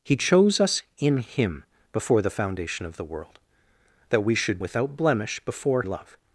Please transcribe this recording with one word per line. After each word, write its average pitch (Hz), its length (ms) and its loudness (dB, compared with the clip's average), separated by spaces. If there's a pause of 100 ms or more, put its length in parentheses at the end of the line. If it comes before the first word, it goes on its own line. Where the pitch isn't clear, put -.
He 147 120 2
chose 196 440 4
us 190 220 2 (180)
in 143 200 2
Him 101 440 -4 (300)
before 110 280 2
the 98 100 0
foundation 92 540 -6
of 82 120 -12
the 92 60 -8
world, 80 360 -12 (680)
that 110 140 2
we 113 100 2
should 104 280 -2
without 127 360 -4
blemish 135 480 0
before 127 400 -2
Love? - 320 -8 (180)